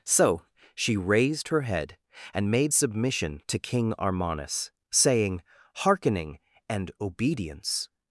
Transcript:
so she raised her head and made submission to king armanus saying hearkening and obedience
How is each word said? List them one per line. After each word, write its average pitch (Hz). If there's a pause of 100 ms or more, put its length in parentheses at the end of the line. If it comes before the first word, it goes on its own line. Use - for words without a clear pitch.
so 101 (320)
she 110
raised 113
her 156
head 87 (360)
and 101
made 143
submission 110
to 110
king 113
armanus 87 (220)
saying 107 (320)
hearkening 98 (280)
and 98 (100)
obedience 101 (220)